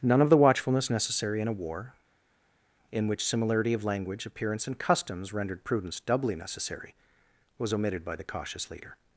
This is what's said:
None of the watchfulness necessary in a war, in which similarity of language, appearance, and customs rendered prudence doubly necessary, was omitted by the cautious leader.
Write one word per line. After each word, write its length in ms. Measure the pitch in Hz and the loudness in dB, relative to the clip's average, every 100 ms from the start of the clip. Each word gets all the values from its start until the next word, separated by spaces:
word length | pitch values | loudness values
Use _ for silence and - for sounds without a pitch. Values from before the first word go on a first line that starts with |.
None 180 | 123 127 | 6 6
of 100 | 147 | 8
the 60 | 156 | 8
watchfulness 540 | 143 127 - 131 - | 8 6 0 0 0
necessary 520 | 113 - - 107 107 | -2 -2 -4 -2 -2
in 80 | 110 | -2
a 40 | |
war, 400 | 104 82 82 120 - _ _ _ _ _ _ _ _ _ | -4 -6 -6 -10 -16 _ _ _ _ _ _ _ _ _
in 160 | 113 107 | -2 0
which 200 | 104 - | 0 0
similarity 480 | 113 113 110 113 | 0 2 2 2
of 100 | 113 | 0
language, 400 | 104 98 92 101 | 0 -2 -4 -8
appearance, 420 | - - 110 107 - | -10 -4 -4 -2 -4
and 120 | 127 | -6
customs 520 | - 175 - 90 95 | 2 2 0 -8 -6
rendered 340 | 104 101 92 | -4 -4 -6
prudence 360 | - 113 90 - | -2 -2 -2 -8
doubly 340 | - 127 127 | -2 0 0
necessary, 600 | 85 - - - 78 - _ _ _ _ _ _ _ | -4 -8 -10 -8 -10 -12 _ _ _ _ _ _ _
was 160 | 113 | -2
omitted 320 | 104 104 92 82 | 0 0 -2 -6
by 100 | 82 | -8
the 80 | |
cautious 460 | 82 90 71 - - | -8 -8 -8 -10 -10
leader. 260 | 85 - - _ | -12 -16 -20 _